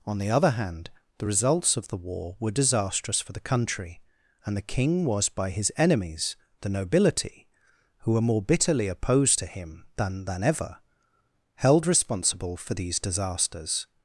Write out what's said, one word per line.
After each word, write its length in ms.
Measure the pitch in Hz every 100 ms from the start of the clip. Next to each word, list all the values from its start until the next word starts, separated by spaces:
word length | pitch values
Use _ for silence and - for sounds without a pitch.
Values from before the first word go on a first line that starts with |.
On 120 | - 101
the 140 | 101
other 200 | 123 175
hand, 380 | 117 95 82 82 - _ _
the 80 | 104
results 500 | 98 123 170 - -
of 140 | -
the 80 | 95
war 400 | 90 90 85 90
were 120 | 110
disastrous 680 | 104 135 117 98 - - -
for 140 | -
the 140 | - -
country, 520 | 127 113 - 87 85 - _ _ _ -
and 100 | 101
the 140 | -
King 340 | - 135 175
was 240 | 160 101 -
by 220 | - 95
his 220 | 87 104 -
enemies, 600 | 165 139 87 80 - - _ _
the 100 | 104
nobility 800 | 98 92 165 202 - - - _ _ _ _ _ _
(who 100 | -
were 100 | 113
more 220 | 117 110
bitterly 420 | 95 170 - 143 101
opposed 540 | 90 - 135 135 -
to 80 | 90
him 400 | 98 82 82 - -
than 300 | 101 95 95
than 180 | 92
ever), 360 | 113 156 80 - _ _ _ _ _ _ _
held 320 | - 127 156 160
responsible 720 | 175 - 104 - 95 90 87
for 160 | -
these 260 | 107 90 -
disasters. 880 | 104 92 95 87 - 85 80 - - _